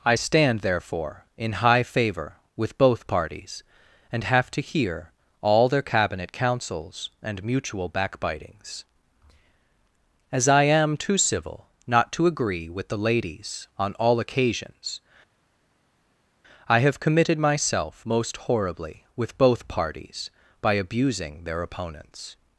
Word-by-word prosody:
I 120 Hz, 0 st, +5 dB
stand 125 Hz, -1 st, +4 dB
therefore 85 Hz, -4 st, -4 dB
in 115 Hz, -1 st, -4 dB
high 120 Hz, +5 st, +5 dB
favor 105 Hz, -, -2 dB, 0.2 s
with 110 Hz, 0 st, -5 dB
both 130 Hz, -4 st, +4 dB
parties, -, -, -4 dB, 0.5 s
and 115 Hz, -, -3 dB
have 125 Hz, 0 st, +3 dB
to -, -, -2 dB
hear 145 Hz, -, -3 dB, 0.3 s
all 110 Hz, +4 st, +5 dB
their 140 Hz, +1 st, +1 dB
cabinet 105 Hz, -7 st, 0 dB
counsels 125 Hz, 0 st, -4 dB
and 105 Hz, -3 st, -8 dB
mutual 110 Hz, -6 st, -4 dB
backbitings. 95 Hz, +3 st, -6 dB, 1.5 s
As 130 Hz, 0 st, +2 dB
I 140 Hz, 0 st, +7 dB
am 150 Hz, 0 st, +4 dB
too 200 Hz, +6 st, -1 dB
civil -, -, +1 dB, 0.2 s
not 120 Hz, -1 st, +4 dB
to 170 Hz, +1 st, +3 dB
agree 90 Hz, -, -3 dB
with 95 Hz, +2 st, -9 dB
the 110 Hz, -, -5 dB
ladies 110 Hz, -6 st, -2 dB
on 100 Hz, 0 st, -3 dB
all 115 Hz, +1 st, +3 dB
occasions, 120 Hz, -1 st, -3 dB, 1.7 s
I 115 Hz, 0 st, +7 dB
have 145 Hz, -1 st, +3 dB
committed 165 Hz, 0 st, +3 dB
myself 145 Hz, -, 0 dB
most 115 Hz, 0 st, -1 dB
horribly 100 Hz, -8 st, -4 dB
with 115 Hz, -2 st, -6 dB
both 125 Hz, -4 st, +4 dB
parties -, -, -6 dB, 0.3 s
by 105 Hz, -, +3 dB
abusing 100 Hz, -, -2 dB
their 85 Hz, +1 st, -5 dB
opponents. 85 Hz, -2 st, -12 dB
115 Hz, 125 wpm, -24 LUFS, 95-130 Hz, 1.7 s, I